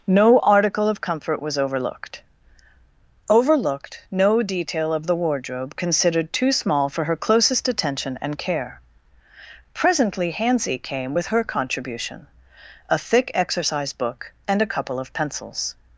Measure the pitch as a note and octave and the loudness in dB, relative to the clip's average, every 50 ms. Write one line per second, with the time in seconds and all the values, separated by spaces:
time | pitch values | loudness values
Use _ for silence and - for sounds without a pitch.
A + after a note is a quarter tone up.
0 | _ - F#3 G3 G#3+ A#3 A#3+ B3 - G3+ G#3 G3+ G3+ G3+ - G#3+ G#3+ G#3+ G#3+ - | _ 4 4 6 8 8 8 8 6 6 6 6 4 2 0 0 0 0 0 -2
1 | - - E3 D3+ - - D#3 - - D3+ C#3 C#3+ C#3 C3+ C3+ C3 B2+ F#2+ - - | -4 -4 -4 -4 -2 -4 -4 -2 -2 -4 -2 -2 -2 0 -2 -2 -2 -4 -6 -6
2 | - - - - _ _ _ _ _ _ - _ _ _ _ _ _ _ _ _ | -16 -16 -16 -18 _ _ _ _ _ _ -20 _ _ _ _ _ _ _ _ _
3 | _ _ _ _ _ - G#3+ A3+ B3+ C#4 D#4 C#4+ G3+ D3 C#3 C#3 - - - - | _ _ _ _ _ 4 4 6 6 6 4 4 4 0 -2 -2 -8 -18 -20 -20
4 | - _ F#3+ F#3 F#3+ G3+ A3 A#3 A#3 F#3 G3 F3+ E3 - - D#3+ D#3+ D#3 D#3+ D#3 | -14 _ 0 2 4 4 4 2 0 0 -2 -4 -4 -4 -2 -2 0 0 -2 -2
5 | D#3 E3+ F3 E3+ F3 D#3+ D3 C3+ B2+ - B2+ B2+ C3 - - - F3+ F3 E3 - | 0 0 0 0 0 0 -2 -2 -4 -6 -6 -6 -8 -8 -6 -4 -2 0 0 2
6 | - F3 E3 E3 D#3+ - - - B3+ C4+ C4+ - - G3+ D3+ C#3+ C#3 C#3 - - | 2 2 2 0 -2 -2 -4 -2 0 0 0 0 0 0 2 2 0 0 -2 -2
7 | D3+ D#3 E3 - - - - A#3 A3+ - - - - C4 A#3+ - - D3 C3+ C3+ | -2 -2 -2 -2 0 2 2 4 4 2 0 0 -2 -2 -4 -2 -4 -4 -4 -4
8 | - C#3 C3 - - D3 D3 - - - F3 D3 B2 A#2 - - _ _ _ _ | -6 -8 -6 -6 -6 -6 -6 -6 -4 -4 -4 -4 -4 -6 -12 -18 _ _ _ _
9 | _ _ _ _ _ _ - - - - - - _ _ _ - - F4 F4 D4+ | _ _ _ _ _ _ -20 -20 -20 -20 -20 -20 _ _ _ 2 2 2 4 4
10 | B3 G3+ - F#3+ F3+ E3+ D#3 - A3 A#3+ B3+ A#3 - - C3 - - - C#3+ C3+ | 2 0 0 -2 -4 -4 -2 -2 0 0 0 0 0 -2 -6 -6 -6 -8 -6 -6
11 | B2+ C3 C#3+ E3+ E3+ - A3 A#3 A3+ - - D3+ C3 - - C#3+ B2+ C3+ A#2 A#2+ | -4 -2 -2 -2 -2 0 -2 -2 -2 -2 -4 -4 -4 -2 -4 -6 -6 -8 -8 -8
12 | - - - - - _ _ - _ _ _ - - - - - _ - D#3+ D#3 | -8 -10 -10 -14 -18 _ _ -20 _ _ _ -20 -20 -20 -20 -20 _ -2 -2 -2
13 | - - - A#3+ B3+ - - F#3 F3 - - F3+ D#3 - E3 D3 C#3+ C#3 - - | 2 2 2 2 2 2 -2 -2 -2 0 -2 -4 -2 -2 -2 -2 -4 -6 -4 -4
14 | C3 A#2 - _ - - _ _ _ - G3 G3+ A3 G#3+ - - - - B2+ B2+ | -4 -4 -4 _ -16 -18 _ _ _ -2 0 0 0 0 -2 -4 -4 -4 -6 -6
15 | C3 - _ - D#3 D3 - - G#2+ G#2+ - - - - - _ _ _ - | -6 -8 _ -4 -4 -4 -4 -8 -12 -10 -8 -8 -8 -8 -10 _ _ _ -20